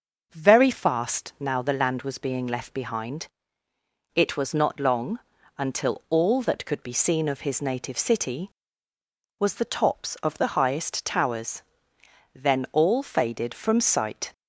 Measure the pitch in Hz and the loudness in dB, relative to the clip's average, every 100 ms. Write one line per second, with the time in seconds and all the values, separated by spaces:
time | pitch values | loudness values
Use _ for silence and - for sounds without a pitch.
0 | _ _ _ 160 165 226 269 - 156 123 | _ _ _ 2 8 8 8 4 0 0
1 | 120 - - _ 139 131 127 135 131 127 | -2 -6 -8 _ -2 0 0 0 0 0
2 | 135 - 131 127 123 120 - 139 117 113 | -6 -6 -4 -4 -2 -4 -6 -8 -6 -6
3 | 113 151 - _ _ _ _ _ _ _ | -6 -10 -12 _ _ _ _ _ _ _
4 | _ - 165 - 139 151 151 - 139 120 | _ 0 0 0 -2 0 0 2 0 0
5 | 127 233 _ _ _ - 135 - 131 - | -2 -8 _ _ _ -6 -4 -2 -2 -2
6 | _ 160 175 262 226 - - 147 123 123 | _ 2 4 2 0 -4 -4 -6 -4 -2
7 | - 160 156 139 147 131 143 127 - 123 | 0 0 0 -2 -4 -4 -4 -4 -6 -6
8 | - 226 - 127 190 _ _ _ _ _ | 0 0 0 -6 -10 _ _ _ _ _
9 | _ _ _ _ 202 - 240 - 208 - | _ _ _ _ -2 0 -4 0 0 0
10 | - - 160 - 240 - 131 143 - - | -8 -6 -6 -2 -2 0 0 0 -6 -6
11 | - 190 139 113 113 - _ _ _ _ | -4 -2 -2 -2 -6 -10 _ _ _ _
12 | _ _ _ - 139 131 127 156 165 247 | _ _ _ -2 0 2 2 2 4 2
13 | 277 - 117 113 120 - - 226 220 139 | 0 0 0 -2 -6 -4 0 2 2 0
14 | 110 - - _ | -2 -6 -12 _